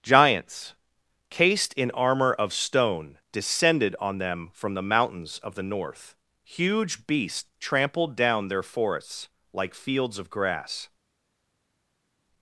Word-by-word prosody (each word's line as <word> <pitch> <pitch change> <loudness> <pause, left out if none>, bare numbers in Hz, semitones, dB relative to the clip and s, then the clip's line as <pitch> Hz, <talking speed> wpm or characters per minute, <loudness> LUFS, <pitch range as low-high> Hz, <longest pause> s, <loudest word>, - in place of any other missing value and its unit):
Giants, - - +5 0.6
cased 185 +4 +4
in 125 -3 0
armor 130 0 +3
of 105 -4 -2
stone, 75 -2 0
descended 165 - +3
on 100 -1 -3
them 90 -3 -5
from 100 +3 -6
the 95 - -4
mountains 95 -6 0
of - - -10
the - - -8
north. 95 +1 -8 0.3
Huge 180 - -1
beasts 150 +3 -2
trampled 140 +1 0
down 115 -4 +2
their 95 -1 -2
forests - - -4 0.3
like - - -5
fields 130 -5 -3
of 100 -4 -12
grass. - - -4
115 Hz, 120 wpm, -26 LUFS, 95-140 Hz, 0.6 s, Giants